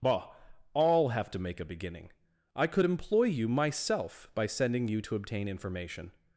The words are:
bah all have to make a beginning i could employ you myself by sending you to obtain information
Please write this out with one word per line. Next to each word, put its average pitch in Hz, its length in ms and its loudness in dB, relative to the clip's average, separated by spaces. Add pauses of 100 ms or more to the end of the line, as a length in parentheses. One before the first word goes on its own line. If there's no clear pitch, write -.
bah 123 320 0 (400)
all 160 360 4
have 117 220 -2
to 98 80 -6
make 87 200 -6
a 85 60 -8
beginning 85 460 -10 (440)
i 139 120 2
could 180 180 4
employ 180 400 4
you 131 240 2
myself 143 840 -2
by 110 120 0
sending 120 420 0
you 107 140 0
to 110 140 -4
obtain 101 320 -6
information 90 640 -8 (240)